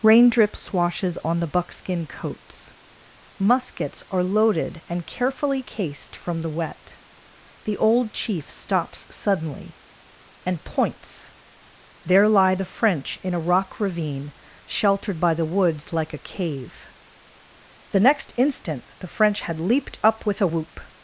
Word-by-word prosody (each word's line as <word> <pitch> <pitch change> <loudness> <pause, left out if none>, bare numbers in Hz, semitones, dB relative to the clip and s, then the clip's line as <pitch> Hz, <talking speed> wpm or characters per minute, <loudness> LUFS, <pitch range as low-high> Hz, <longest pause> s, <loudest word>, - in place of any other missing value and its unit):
Raindrip 225 -1 +7
swashes 175 0 -1
on 170 +1 +1
the 170 - -1
buckskin 175 0 -2
coats. - - -9 0.6
Muskets 245 +6 0
are 185 -2 +1
loaded 200 -3 +2
and 175 -1 -4
carefully 265 - -1
cased 190 - -6
from 165 -2 -4
the 165 - -3
wet. 160 +1 -6 0.6
The 210 -1 -2
old 225 0 +3
chief 175 -10 -2
stops 185 -4 -2
suddenly... 160 -8 -2 0.7
and 180 -3 -2
points! - - -3 0.7
There 195 +3 +6
lie 190 -3 +6
the 190 +1 -1
French 185 - 0
in 185 -1 -2
a 175 - 0
rock 180 +5 0
ravine 150 -7 -3 0.3
sheltered 200 -3 +1
by 170 -1 +4
the 165 0 0
woods 165 -3 0
like 160 -1 -2
a 150 - -6
cave. 135 - -6 1.0
The 195 - +4
next 270 +8 +4
instant 240 - +1 0.2
the 185 - -8
French 210 +3 +2
had 165 -2 -4
leaped 230 - 0
up 220 0 +3
with 205 0 +1
a - - +5
whoop. 160 -2 -3
185 Hz, 135 wpm, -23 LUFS, 165-215 Hz, 1.0 s, Raindrip